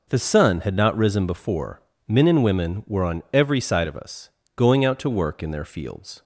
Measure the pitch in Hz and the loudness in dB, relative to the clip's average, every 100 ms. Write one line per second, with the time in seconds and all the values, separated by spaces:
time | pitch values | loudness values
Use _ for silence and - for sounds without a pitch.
0 | _ 127 - 214 143 87 101 95 107 104 | _ -2 2 4 4 2 -2 0 0 2
1 | 107 101 90 85 - 85 57 - _ _ | 0 0 -2 -4 -6 -6 -6 -12 _ _
2 | - 113 160 165 113 95 85 95 - 101 | 0 2 4 4 2 0 -2 -6 -6 -4
3 | 90 82 - 135 143 139 - 90 82 76 | -2 -4 -2 0 2 -2 0 -2 -2 -8
4 | - - - _ _ - 120 135 131 131 | -16 -18 -20 _ _ 0 2 4 2 -2
5 | 143 107 78 - 78 76 73 - 65 50 | -4 -2 -4 -4 -8 -8 -10 -12 -12 -14
6 | - - | -18 -20